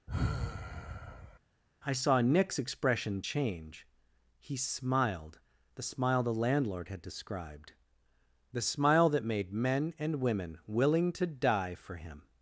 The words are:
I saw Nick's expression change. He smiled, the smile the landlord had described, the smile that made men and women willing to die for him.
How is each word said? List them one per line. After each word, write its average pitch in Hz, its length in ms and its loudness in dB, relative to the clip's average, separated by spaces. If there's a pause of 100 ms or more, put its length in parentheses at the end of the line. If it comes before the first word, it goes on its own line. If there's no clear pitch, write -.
(1800)
I 139 80 -2
saw 131 280 4
Nick's 160 380 4
expression 117 640 0
change. 92 680 -4 (520)
He 135 200 -8
smiled, 117 800 -2 (360)
the 120 80 -10
smile 127 400 0
the 117 100 0
landlord 113 540 0
had 92 140 -8
described, 80 720 -10 (760)
the 120 100 -2
smile 151 480 6
that 143 140 2
made 104 280 0
men 131 440 0
and 151 240 -2
women 98 460 0
willing 151 480 2
to 180 140 -2
die 107 480 0
for - 200 -12
him. 78 320 -14 (140)